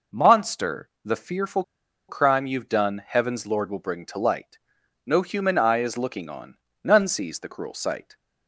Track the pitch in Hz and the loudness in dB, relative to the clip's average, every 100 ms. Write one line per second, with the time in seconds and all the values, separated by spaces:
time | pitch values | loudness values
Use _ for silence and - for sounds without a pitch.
0 | _ 107 170 220 - - 90 71 - _ | _ 4 6 6 4 -4 -4 -4 -12 _
1 | 107 110 - 180 196 196 180 _ _ _ | -4 -4 -2 -6 -2 -2 -4 _ _ _
2 | _ - 139 135 135 131 113 107 101 101 | _ 2 4 4 0 -4 0 2 2 -2
3 | - 120 120 123 104 107 98 98 92 87 | 0 0 0 -6 -2 -2 -2 -4 -6 -8
4 | 82 98 113 78 - _ _ _ _ _ | -8 -2 0 0 -6 _ _ _ _ _
5 | - 160 185 202 196 180 113 117 120 120 | 0 0 0 -2 0 2 4 2 0 -4
6 | 127 101 78 69 62 - _ _ 147 208 | -6 -6 -10 -12 -14 -20 _ _ 2 2
7 | 196 - 87 76 - - 80 - 95 76 | 2 -6 -8 -10 -14 -10 -12 -6 -8 -8
8 | _ _ _ _ | _ _ _ _